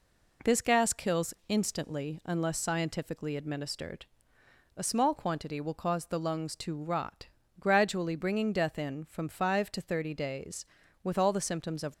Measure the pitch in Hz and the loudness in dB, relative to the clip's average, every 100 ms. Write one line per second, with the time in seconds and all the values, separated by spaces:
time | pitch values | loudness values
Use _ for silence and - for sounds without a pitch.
0 | _ _ _ _ - 233 - 233 226 - | _ _ _ _ 2 4 6 4 4 0
1 | 202 170 165 - - 214 196 - - 151 | 0 0 0 -8 0 2 2 -4 -4 -4
2 | 143 156 - 170 165 156 - 165 165 - | -4 -6 -2 0 0 0 -2 0 0 -4
3 | - 160 151 143 151 143 143 - - - | -6 -6 -4 -4 -4 -4 -6 -6 -8 -10
4 | - _ _ _ _ _ _ - 180 226 | -16 _ _ _ _ _ _ -6 -2 2
5 | 269 - 180 160 151 147 147 156 175 175 | 2 2 -2 -2 -4 -6 -4 -2 0 0
6 | - 170 160 160 160 - - 151 151 170 | -2 -2 -2 -2 -4 -6 -6 -6 -2 -2
7 | - _ - _ _ - 196 196 208 185 | -2 _ -20 _ _ -2 4 6 6 2
8 | 170 160 185 208 220 190 160 - 143 139 | -2 -2 0 0 2 2 0 0 -4 -6
9 | 156 - 160 - 185 196 202 - - 165 | -8 -6 -8 -2 2 2 0 -6 -4 -2
10 | 156 151 143 135 - - - _ _ _ | -2 -4 -4 -6 -10 -12 -14 _ _ _
11 | 185 180 190 196 - 165 165 156 151 - | -2 4 4 4 0 -2 -4 -4 -6 -6